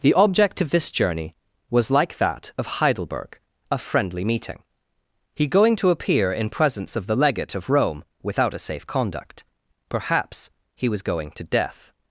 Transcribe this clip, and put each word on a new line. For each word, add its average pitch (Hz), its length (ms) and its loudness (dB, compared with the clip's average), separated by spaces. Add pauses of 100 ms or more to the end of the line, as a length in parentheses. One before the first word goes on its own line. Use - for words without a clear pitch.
The 135 140 4
object 196 460 4
of 156 100 0
this 170 180 2
journey 82 460 -2 (340)
was 120 220 2
like 139 260 2
that - 400 -2
of 123 80 -4
Heidelberg, 90 760 -2 (300)
a 139 80 0
friendly 92 480 -2
meeting. 113 380 -4 (720)
He 151 120 0
going 214 300 4
to 185 140 4
appear 113 420 2
in 107 160 -2
presence 131 460 -2
of 98 120 -4
the 110 80 2
legate 117 400 0
of 92 140 -6
Rome 107 340 0 (200)
without 107 300 0
a 85 60 -8
safe - 260 -6
conduct; - 580 -6 (460)
perhaps - 600 -4 (260)
he 123 140 0
was 107 120 -2
going 80 300 -4
to - 120 -12
death. 85 500 -4 (160)